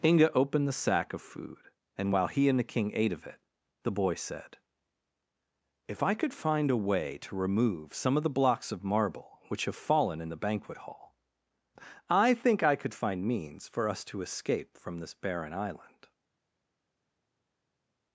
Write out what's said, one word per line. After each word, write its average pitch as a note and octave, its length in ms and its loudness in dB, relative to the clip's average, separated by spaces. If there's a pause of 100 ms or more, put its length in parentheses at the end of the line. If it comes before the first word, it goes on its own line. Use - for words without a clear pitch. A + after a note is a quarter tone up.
Inga D#3+ 300 6
opened C#3+ 340 2
the C#3 120 -4
sack F2+ 340 0
of E2+ 80 -8
food - 380 -14 (380)
and G2 140 0
while F#2 180 2
he C#3 200 2
and C3 100 4
the A#2+ 140 -2
King G#2 220 0
ate A2 180 2
of D#2+ 140 -8
it - 120 -14 (460)
the A2+ 80 0
boy F#2+ 220 2
said: - 420 -10 (1300)
"If G#2 140 -4
I F3 120 2
could B3 180 -2
find D3+ 380 0
a B2 80 2
way F#2 400 0
to F#2+ 260 -4
remove G2 500 0
some C3 220 0
of D3+ 80 0
the C#3+ 120 -2
blocks B2+ 360 0
of F#2 100 -6
marble G2+ 580 -2 (100)
which - 160 -4
have - 220 -8
fallen G#2 340 0
in E2 80 -8
the D#2+ 140 -6
banquet G#2+ 340 -4
hall, - 400 -18 (880)
I A3 260 6
think A3+ 300 2
I D3 120 6
could - 180 -4
find F#2+ 320 -2
means E2+ 420 -4
for A2 220 0
us F#2+ 160 -4
to G2 160 -8
escape - 560 -4
from F2 220 -8
this E2 140 -10
barren E2+ 380 -4
island." F#2 560 -8 (2000)